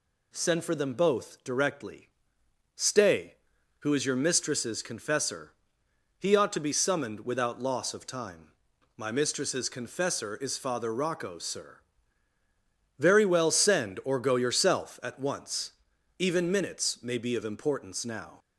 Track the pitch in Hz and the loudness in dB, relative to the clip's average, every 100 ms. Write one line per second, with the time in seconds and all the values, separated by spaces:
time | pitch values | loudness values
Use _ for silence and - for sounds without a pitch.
0 | _ _ _ - - 170 - 156 139 113 | _ _ _ -4 0 0 0 -2 -2 2
1 | 170 113 - - - 127 143 - 101 76 | 4 2 -4 -14 -4 0 0 0 -14 -14
2 | - _ _ _ _ _ _ - - - | -20 _ _ _ _ _ _ -2 2 6
3 | 202 113 85 - _ _ _ _ 147 143 | 6 4 -2 -18 _ _ _ _ 0 0
4 | 120 127 156 170 - 143 120 104 - 113 | 0 2 2 2 0 -2 -4 -6 -8 -10
5 | - 151 - 87 78 _ _ _ _ _ | -2 0 0 -6 -14 _ _ _ _ _
6 | _ _ 190 202 202 - 147 127 - 180 | _ _ 2 4 4 0 -2 0 0 0
7 | 120 107 110 123 120 117 127 127 98 98 | -2 -6 -4 -2 -2 -2 -2 -2 -4 -8
8 | - 131 107 82 78 _ _ _ _ - | -10 -10 -10 -12 -20 _ _ _ _ -8
9 | 110 120 147 - 139 135 117 131 113 - | -4 0 0 -2 -4 -2 -4 -6 -8 -2
10 | 180 - 107 107 131 - 135 120 113 113 | 0 0 -4 -6 -6 -4 -4 -2 -2 -2
11 | 151 156 110 85 - 98 73 - _ _ | -2 -4 -8 -8 -8 -8 -12 -20 _ _
12 | _ _ _ _ _ _ _ _ _ - | _ _ _ _ _ _ _ _ _ 2
13 | 156 208 208 175 165 - 202 180 107 92 | 6 6 6 4 4 4 4 4 2 -4
14 | 135 135 131 127 123 - 185 123 82 - | -2 0 2 2 2 2 4 2 -2 -10
15 | 123 127 139 101 - - - _ _ _ | -10 -4 -4 -4 -6 -8 -8 _ _ _
16 | _ _ 185 175 175 196 131 82 - - | _ _ 0 2 2 0 -2 -2 -4 -4
17 | 120 123 120 117 107 104 151 135 95 90 | -4 -2 0 -2 -2 -4 -2 -2 -6 -8
18 | 117 107 82 - _ | -6 -8 -10 -18 _